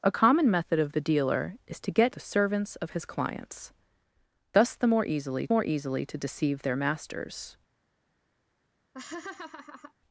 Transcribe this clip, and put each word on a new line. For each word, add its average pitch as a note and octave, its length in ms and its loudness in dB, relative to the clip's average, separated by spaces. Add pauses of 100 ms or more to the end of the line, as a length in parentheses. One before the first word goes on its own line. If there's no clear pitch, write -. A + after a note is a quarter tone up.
A G3+ 80 4
common C4+ 380 4
method E3+ 300 2
of D3 140 0
the D#3 80 2
dealer D3 560 0 (100)
is - 140 -8
to - 100 -4
get A#3 200 4
the - 100 -12
servants G3+ 560 0
of - 140 -8
his - 160 -6
clients, - 680 -6 (800)
thus A#3 220 6
the - 140 2
more A3+ 180 4
easily C#3 420 -2
more A3+ 180 2
easily C#3 420 -2
to D3 140 -10
deceive C#3+ 420 -2
their C3 140 0
masters. - 840 -6 (2500)